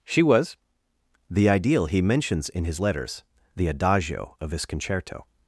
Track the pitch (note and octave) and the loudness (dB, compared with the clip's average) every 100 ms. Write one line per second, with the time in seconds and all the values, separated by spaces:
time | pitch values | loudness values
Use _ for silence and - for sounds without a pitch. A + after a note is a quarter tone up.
0 | - - E3 A#2 E3 - _ _ _ _ | 0 2 4 4 2 -10 _ _ _ _
1 | _ _ _ F2+ G2+ G2+ A2 D3+ D#2 G2 | _ _ _ 2 4 4 2 0 2 2
2 | F#2 C3+ - E2+ D2 F2+ E2 D#2+ G2+ D2+ | 2 0 0 -4 -4 -4 -4 -2 -2 -2
3 | B1+ - _ _ _ - E2+ C#2+ F#2 G2 | -8 -12 _ _ _ -4 -2 0 2 2
4 | D#2 G1+ G1+ _ D#2 D#2+ - D#2 - F#2 | 0 -8 -12 _ -8 -8 -6 -8 -6 -6
5 | - - - _ | -8 -18 -18 _